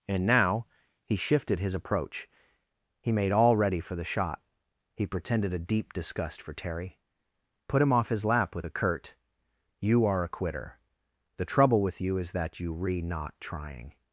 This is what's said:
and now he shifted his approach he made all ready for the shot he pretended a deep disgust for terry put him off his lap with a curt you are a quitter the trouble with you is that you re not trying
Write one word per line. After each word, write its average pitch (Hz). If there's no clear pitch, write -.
and 95
now 110
he 107
shifted 110
his 92
approach -
he 120
made 101
all 117
ready 101
for 90
the 85
shot 82
he 101
pretended 98
a 90
deep 107
disgust -
for 78
terry 87
put 139
him 143
off 120
his 107
lap 110
with 85
a 82
curt -
you 113
are 95
a 85
quitter 76
the 92
trouble 123
with 92
you 95
is 87
that 85
you 85
re 90
not 82
trying 73